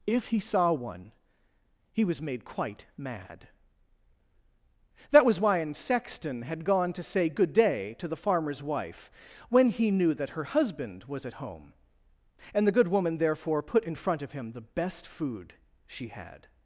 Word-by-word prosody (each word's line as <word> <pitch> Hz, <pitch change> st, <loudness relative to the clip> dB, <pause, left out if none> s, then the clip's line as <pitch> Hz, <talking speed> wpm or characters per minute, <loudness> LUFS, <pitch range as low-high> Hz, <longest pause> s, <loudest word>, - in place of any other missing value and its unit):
If 235 Hz, +3 st, 0 dB
he 225 Hz, -, +1 dB
saw 185 Hz, -3 st, +2 dB
one 110 Hz, -, -5 dB, 0.8 s
he 220 Hz, -, +2 dB
was 170 Hz, -6 st, -2 dB
made 135 Hz, -7 st, -6 dB
quite -, -, -7 dB
mad. -, -, -11 dB, 1.6 s
That 295 Hz, -1 st, +10 dB
was 220 Hz, -7 st, +3 dB
why 205 Hz, -3 st, +4 dB
an 155 Hz, -3 st, -3 dB
sexton 155 Hz, -, -3 dB
had 160 Hz, +5 st, -7 dB
gone 180 Hz, -1 st, +2 dB
to 175 Hz, -, -8 dB
say 180 Hz, -1 st, +1 dB
good 160 Hz, +1 st, +1 dB
day 195 Hz, -, +3 dB
to 170 Hz, -, -5 dB
the 160 Hz, -, -5 dB
farmer's 160 Hz, -8 st, -1 dB
wife 145 Hz, 0 st, -6 dB, 0.4 s
when 250 Hz, +1 st, +7 dB
he 225 Hz, -1 st, +1 dB
knew 180 Hz, -5 st, +3 dB
that 140 Hz, -2 st, -6 dB
her 155 Hz, -, -6 dB
husband 150 Hz, -, -2 dB
was 140 Hz, 0 st, -8 dB
at 125 Hz, -, -8 dB
home, 75 Hz, -3 st, -13 dB, 0.8 s
and 205 Hz, 0 st, +3 dB
the 205 Hz, -, +6 dB
good 245 Hz, 0 st, +5 dB
woman 170 Hz, -3 st, +1 dB
therefore 155 Hz, -1 st, 0 dB
put 225 Hz, +8 st, +2 dB
in 165 Hz, -1 st, -6 dB
front 165 Hz, +1 st, -2 dB
of 140 Hz, -, -9 dB
him 130 Hz, -6 st, -9 dB
the 120 Hz, +1 st, -13 dB
best 170 Hz, +9 st, -5 dB
food 120 Hz, -, -8 dB, 0.3 s
she -, -, -9 dB
had. -, -, -16 dB
165 Hz, 175 wpm, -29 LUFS, 140-200 Hz, 1.6 s, That